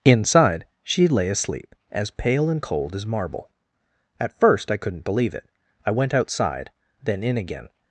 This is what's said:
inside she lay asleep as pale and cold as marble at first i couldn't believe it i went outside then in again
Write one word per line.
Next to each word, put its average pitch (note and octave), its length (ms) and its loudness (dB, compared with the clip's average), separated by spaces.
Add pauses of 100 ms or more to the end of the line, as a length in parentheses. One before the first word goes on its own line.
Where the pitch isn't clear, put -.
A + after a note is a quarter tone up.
inside A#2 600 4 (180)
she F3+ 240 2
lay G2+ 220 2
asleep - 460 -6 (160)
as G#2 180 -4
pale C#3 400 0
and D#3+ 120 -2
cold D2+ 340 -4
as G2 100 -6
marble G#2+ 460 -6 (680)
at - 200 -6
first G3 320 4
i G#2 60 0
couldn't F2 260 -8
believe G#2 300 0
it - 100 -12 (420)
i G#2 60 0
went C3 220 0
outside E2+ 580 -2 (320)
then G2 200 -2
in B2 140 0
again D2+ 300 -8 (240)